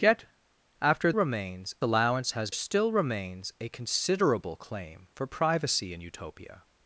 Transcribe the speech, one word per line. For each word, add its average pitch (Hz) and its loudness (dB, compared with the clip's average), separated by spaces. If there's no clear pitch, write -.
Yet, 220 4
after 143 4
remains 101 -2
allowance 120 2
has 110 -2
still 220 0
remains 101 -2
a 117 -8
considerable 123 0
claim 92 -12
for 135 -6
privacy 156 0
in 85 -8
Utopia. 87 -14